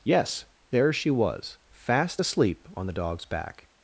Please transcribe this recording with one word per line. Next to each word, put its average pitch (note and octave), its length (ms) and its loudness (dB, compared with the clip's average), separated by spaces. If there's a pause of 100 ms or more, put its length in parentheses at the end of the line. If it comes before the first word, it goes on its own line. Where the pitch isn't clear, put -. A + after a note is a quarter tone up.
Yes, - 420 0 (260)
there C3 200 4
she D3+ 200 0
was, A2 460 0 (120)
fast D3+ 520 0
asleep A#2 560 0
on F#2 120 -6
the F#2 60 -6
dog's E2+ 320 -4
back. - 440 -8 (140)